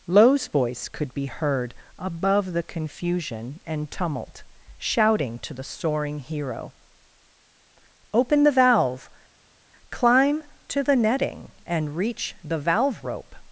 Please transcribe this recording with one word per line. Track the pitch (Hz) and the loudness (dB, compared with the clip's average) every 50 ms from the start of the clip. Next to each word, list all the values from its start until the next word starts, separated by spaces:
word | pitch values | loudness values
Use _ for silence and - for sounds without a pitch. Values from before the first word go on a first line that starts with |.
| _ | _
Lowe's | - 175 202 220 254 277 269 - | 6 6 8 8 8 6 2 -2
voice | - - 143 123 120 127 - - - | 0 0 0 0 0 -2 -8 -10 -12
could | - - 151 131 - | -6 -6 -6 -4 -4
be | 139 139 | -6 -6
heard | 135 - - 160 147 139 131 123 120 - - - - - - | -6 -4 -2 -2 0 0 0 -2 -4 -8 -14 -20 -20 -14 -8
above | 180 185 170 165 185 196 196 208 190 185 170 | -8 -8 -4 -2 0 2 2 2 0 0 -4
the | 170 165 | -4 -4
confusion | - - 165 156 151 - - 175 175 175 180 160 - 117 110 113 123 143 160 _ | -4 -6 -6 -6 -6 -6 -4 -2 0 0 -2 -2 -4 -8 -6 -8 -8 -10 -10 _
and | - 156 151 151 143 | -6 -4 -4 -4 -6
tumult | - - 185 160 147 123 - - - - - - - - - - - | -4 -4 -2 -2 -2 -4 -6 -8 -14 -18 -20 -20 -20 -20 -20 -20 -16
shouting | - - - - 220 214 220 220 190 143 117 117 | -10 -6 -2 2 2 4 4 4 2 0 -4 -4
to | 120 - - 135 | -8 -10 -10 -10
the | 135 135 | -10 -10
soaring | - - - - 160 151 151 147 147 147 | -12 -10 -4 -2 -2 0 0 -2 -4 -6
hero | 147 127 135 160 147 143 135 117 110 101 - _ _ _ _ _ _ _ _ _ _ _ _ _ _ _ _ _ _ _ _ _ _ _ _ _ _ _ _ | -8 -8 -6 -6 -6 -4 -4 -6 -8 -8 -12 _ _ _ _ _ _ _ _ _ _ _ _ _ _ _ _ _ _ _ _ _ _ _ _ _ _ _ _
"Open | - 226 254 - 302 294 | 2 2 4 4 4 4
the | 294 294 | 4 6
valve! | 254 254 254 254 240 185 147 123 127 131 - - - - - _ _ _ _ _ _ _ _ _ _ _ - _ | 6 6 6 6 6 4 4 2 -2 -6 -12 -20 -20 -20 -20 _ _ _ _ _ _ _ _ _ _ _ -18 _
Climb | - - 254 233 247 262 269 285 294 311 - - - _ _ - | -4 2 4 4 6 6 4 4 2 -2 -4 -10 -20 _ _ -4
to | - 285 | -2 0
the | 269 285 277 | 2 2 2
netting | 247 220 214 247 269 170 - - 78 - - - - - | 4 4 2 2 0 -2 -4 -4 -10 -14 -16 -18 -18 -6
and | - 175 160 156 151 147 | -4 -2 -2 -2 -2 -2
reach | 165 196 240 233 - - - - - | -2 -2 -2 -2 -6 -8 -10 -10 -14
the | - 147 165 | -6 -6 -4
valve | 156 143 165 165 202 262 285 214 139 120 | -2 0 0 2 2 2 0 -2 -4 -6
rope!" | 127 117 82 - - - - - - | -6 -6 -6 -8 -12 -18 -18 -18 -18